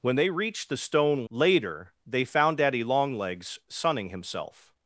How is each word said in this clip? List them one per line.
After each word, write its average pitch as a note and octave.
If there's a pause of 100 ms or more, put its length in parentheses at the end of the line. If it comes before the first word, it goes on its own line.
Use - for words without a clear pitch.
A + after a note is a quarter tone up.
When B2+
they E3
reached G#3
the C3+
stone D3
later, A2+ (120)
they B2+
found D3+
Daddy C3
Longlegs A2+ (100)
sunning B2
himself. - (120)